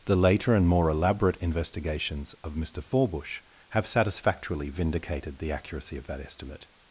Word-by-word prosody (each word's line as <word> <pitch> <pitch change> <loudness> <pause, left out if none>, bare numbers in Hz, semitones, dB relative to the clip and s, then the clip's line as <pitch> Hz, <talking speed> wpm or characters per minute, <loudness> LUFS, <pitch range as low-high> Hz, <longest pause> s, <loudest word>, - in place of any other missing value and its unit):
The 100 - +4
later 95 +5 +5
and 95 -4 +5
more 85 -2 +5
elaborate 90 +5 +3
investigations 80 -3 -3
of 80 -2 -9
Mister 80 +1 -5
Forbush 95 - 0 0.3
have - - +1
satisfactorily 70 -1 +1
vindicated 80 -3 -4
the 80 +2 -5
accuracy 75 - -7
of - - -11
that - - -7
estimate. - - -9
85 Hz, 150 wpm, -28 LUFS, 75-90 Hz, 0.3 s, later